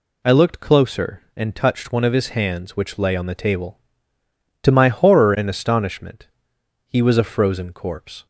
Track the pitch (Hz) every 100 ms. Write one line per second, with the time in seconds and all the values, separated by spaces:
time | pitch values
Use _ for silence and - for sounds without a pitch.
0 | _ _ 123 135 170 - - 147 127 -
1 | 90 98 _ - 110 - 131 - - 120
2 | 120 127 - 117 101 90 90 - 98 -
3 | 95 92 90 87 104 95 90 _ _ _
4 | _ _ _ _ _ _ - 131 127 117
5 | 190 185 107 101 101 - - 117 98 -
6 | 90 - - _ _ _ _ _ _ 123
7 | 120 117 107 - 98 95 90 - 92 80
8 | - -